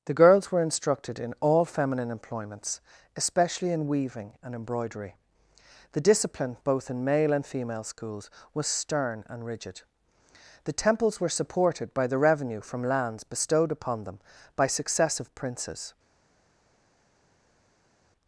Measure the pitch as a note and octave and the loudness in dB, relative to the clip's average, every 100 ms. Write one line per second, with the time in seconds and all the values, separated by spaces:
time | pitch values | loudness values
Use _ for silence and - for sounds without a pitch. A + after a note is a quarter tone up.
0 | - C#3+ E3+ G3+ - F3+ D#3+ - - C3+ | -4 8 10 10 4 0 0 0 -2 -2
1 | - A#2 A#2+ A#2+ D3 D#3+ E3 - C#3 B2+ | -4 -8 -8 0 4 4 4 0 0 -2
2 | A#2+ A2+ - A#2 G#2 G2+ - - _ - | -4 -8 -8 -10 -8 -10 -10 -10 _ -20
3 | _ - - - F3 - F3+ E3 D3 C#3+ | _ -6 -2 2 2 0 -2 -2 0 0
4 | C3 A#2+ G#2 - C3 A#2+ A2+ A#2+ A#2 A2 | -2 -6 -14 -14 -12 -10 -4 -4 -4 -6
5 | G2+ - _ _ _ _ - - - D#3 | -10 -14 _ _ _ _ -20 -20 -8 2
6 | D3 G#3+ F3+ - C3 A#2 - C3+ - B2 | 4 4 2 -2 -6 -2 0 0 -2 -4
7 | C3 D3 D#3 D3 C#3 C3+ A#2+ A2+ A2 - | 0 2 2 0 -2 -6 -6 -6 -10 -10
8 | A2+ G#2 - - - D3+ D3 - - D3+ | -10 -10 -12 -20 -10 -6 -4 -4 -2 -2
9 | B2+ A2 - A#2 A#2 A2+ F#2+ - _ _ | -2 -6 -10 -10 -8 -8 -10 -14 _ _
10 | _ _ _ - - - - - G#3+ A3+ | _ _ _ -20 -20 -10 -6 2 2 4
11 | A3 - E3+ - D3+ F#3 F3+ - A2+ - | 0 0 -2 -2 -2 2 2 0 -6 -2
12 | B2+ C3+ D3+ D3+ C3 G#2+ - B2 B2 C3+ | 0 4 4 4 -2 -8 -8 -4 0 0
13 | A#2+ A2 - - - D#3 D#3+ D3+ - A2+ | -2 -6 -10 -6 2 2 2 -2 -4 -4
14 | F#2 G2 _ - - - C#3 - - - | -6 -14 _ -20 -12 0 0 0 -2 0
15 | D#3+ - B2+ - C3 A#2+ - - - _ | 0 0 -8 -8 -8 -8 -10 -10 -12 _
16 | _ _ _ _ _ _ _ _ _ _ | _ _ _ _ _ _ _ _ _ _
17 | _ _ _ _ _ _ _ _ _ _ | _ _ _ _ _ _ _ _ _ _
18 | _ _ | _ _